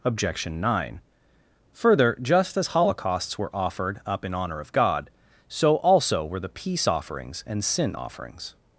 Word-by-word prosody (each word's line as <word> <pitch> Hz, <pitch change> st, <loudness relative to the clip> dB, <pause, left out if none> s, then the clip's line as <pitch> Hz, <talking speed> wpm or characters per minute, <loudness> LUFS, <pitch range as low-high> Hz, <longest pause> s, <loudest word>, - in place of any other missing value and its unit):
Objection 105 Hz, -8 st, -2 dB
nine: -, -, -1 dB, 0.7 s
Further, 200 Hz, -, +5 dB
just 180 Hz, +10 st, +2 dB
as 190 Hz, -, +1 dB
holocausts 95 Hz, -, 0 dB
were -, -, -6 dB
offered 95 Hz, +2 st, -3 dB
up 100 Hz, -1 st, -4 dB
in 95 Hz, -, -6 dB
honor 90 Hz, -4 st, -5 dB
of 75 Hz, -, -12 dB
God, -, -, +1 dB, 0.4 s
so 155 Hz, -1 st, +3 dB
also 175 Hz, -, +4 dB
were 90 Hz, +5 st, -6 dB
the 95 Hz, +1 st, -8 dB
peace 180 Hz, -3 st, -3 dB
offerings 65 Hz, 0 st, -3 dB
and 105 Hz, -2 st, -5 dB
sin -, -, +1 dB
offerings. -, -, -11 dB
105 Hz, 150 wpm, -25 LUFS, -, 0.7 s, Further